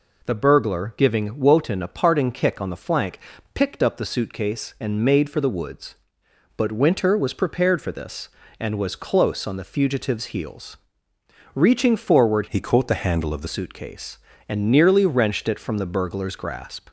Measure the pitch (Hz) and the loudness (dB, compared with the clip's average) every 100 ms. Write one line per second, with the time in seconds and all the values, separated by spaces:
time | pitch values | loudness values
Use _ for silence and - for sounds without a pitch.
0 | _ _ - 110 139 143 110 87 104 - | _ _ -8 0 4 4 2 -4 -6 2
1 | 131 107 104 127 135 160 - 95 87 - | 2 2 -4 2 4 4 2 -4 -4 0
2 | 175 156 127 - 127 - 95 90 - 160 | 2 2 0 0 -2 -2 -8 -8 -2 -2
3 | 98 - - - _ - 277 - 123 - | -2 -6 -20 -20 _ -2 -2 2 -2 0
4 | 110 - 113 - 104 113 - - 110 104 | -6 -4 -4 -4 -4 -4 -10 -8 -4 0
5 | 120 143 147 156 135 95 73 71 - - | 2 2 2 -2 -2 -4 -8 -12 -18 -20
6 | _ _ _ _ _ - 110 110 143 190 | _ _ _ _ _ -4 -4 2 2 2
7 | 180 208 131 - 135 - 180 170 - 78 | 0 0 -2 -2 -4 0 0 0 -4 -8
8 | - - - _ - _ 110 104 95 - | -12 -14 -16 _ -20 _ -4 -2 -4 -6
9 | - 190 117 - - 95 95 - 139 135 | 0 2 2 0 -6 -8 -6 -2 -2 -2
10 | - 117 - 101 78 - - - _ _ | -4 -6 -4 -6 -8 -12 -20 -20 _ _
11 | _ _ _ _ - 135 190 247 254 226 | _ _ _ _ -12 2 4 4 2 0
12 | - 156 113 107 101 98 - 120 - 98 | 4 4 6 2 0 -4 2 0 2 -2
13 | 92 85 80 76 73 - 90 - 73 - | 0 0 -2 -4 -6 -8 -10 -10 -14 -14
14 | - - _ - - 104 104 135 170 196 | -16 -18 _ -20 -8 -2 4 6 6 4
15 | 196 127 107 101 - 107 - 107 92 92 | 2 2 0 0 -4 -4 -4 -4 -2 -2
16 | 90 95 95 - 85 65 65 - - | -2 -4 -6 -6 -8 -10 -12 -18 -18